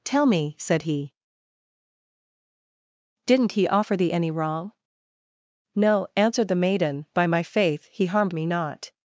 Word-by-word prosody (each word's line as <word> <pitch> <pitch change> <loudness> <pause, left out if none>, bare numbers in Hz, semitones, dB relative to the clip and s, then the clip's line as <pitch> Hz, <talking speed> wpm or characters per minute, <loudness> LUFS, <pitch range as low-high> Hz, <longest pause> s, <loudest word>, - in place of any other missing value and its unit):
"Tell 285 +2 +2
me," 155 - +2
said 165 -1 -1
he, 145 -3 -4 2.1
"didn't 250 -5 +4
he 195 -4 +2
offer 205 +2 +1
thee 175 -3 0
any 170 -1 0
wrong?" 160 +4 -4 1.0
"No," 210 -2 +3
answered 225 +2 +2
the 185 - 0
maiden, 175 -6 0
"by 175 -1 +3
my 170 0 +1
faith, 165 -3 -1
he 195 - -1
harmed 195 0 0
me 160 0 -4
not." 170 -3 -4
175 Hz, 140 wpm, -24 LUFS, 160-205 Hz, 2.1 s, didn't